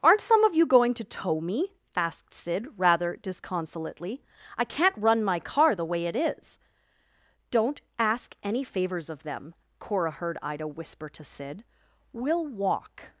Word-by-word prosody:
"Aren't 355 +8 +9
some 445 -2 +6
of 430 -6 +5
you 330 +1 +7
going 245 -4 +6
to 230 - -5
tow 160 -6 -1
me?" 250 - -2 0.2
asked 170 -2 -2
Sid 185 +8 -3
rather 175 -1 +4
disconsolately. 175 - -6 0.3
"I 240 - +2
can't 330 +11 +3
run 225 +1 +4
my 185 -4 +1
car 300 - +4
the 170 -3 -3
way 170 0 -2
it 170 - -3
is." 325 - -2 0.9
"Don't 240 +5 +2 0.2
ask 225 +1 +1
any 225 +6 -1
favors 185 - -3
of 160 -1 -10
them," 155 +1 -8 0.3
Cora 185 -6 -1
heard 170 +1 -5
Ida 150 +1 -5
whisper 155 0 -7
to 155 - -13
Sid. 145 - -5 0.5
"We'll 315 +8 0
walk." 200 -8 -3
190 Hz, 160 wpm, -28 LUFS, 170-245 Hz, 0.9 s, Aren't